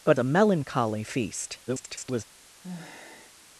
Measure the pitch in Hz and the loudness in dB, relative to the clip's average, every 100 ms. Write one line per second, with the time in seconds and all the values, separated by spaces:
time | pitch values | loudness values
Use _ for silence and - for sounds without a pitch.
0 | - - 123 165 214 175 135 135 113 107 | 4 4 4 4 6 4 0 0 0 -2
1 | 110 139 98 - - - - 131 - - | -4 -4 -4 -6 -12 -12 -6 -6 -6 -14
2 | - 123 - - - - 185 175 170 - | -6 -6 -6 -20 -20 -18 -14 -12 -14 -18
3 | - - - - - | -20 -20 -20 -20 -20